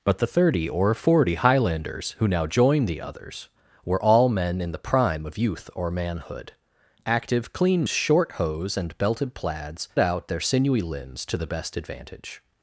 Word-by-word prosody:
But 100 -2 +2
the 120 - 0
thirty 165 - +2
or 95 +6 +1
forty 150 - +3
Highlanders 115 - +1
who 110 - +1
now 85 -5 0
joined 125 - +4
the 85 -4 -5
others, - - -12 0.4
were 90 +2 -1
all 115 +4 +6
men 90 -4 -1
in 85 -1 -4
the 80 - -7
prime 95 -13 0
of 75 0 -11
youth 110 -6 -3
or 85 -2 -4
manhood, 85 -1 -7 0.5
active 120 +1 -1
clean 180 -2 +2
short 165 +3 +2
hose 85 +3 -3
and 85 -5 -5
belted 115 +6 -1
plaids 75 -1 -7
out 90 -1 +1
their 85 -2 -4
sinewy 130 -2 +2
limbs 70 -6 -8
to - - -3
the - - -6
best - - -7
advantage. - - -11
95 Hz, 170 wpm, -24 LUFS, 85-125 Hz, 0.5 s, all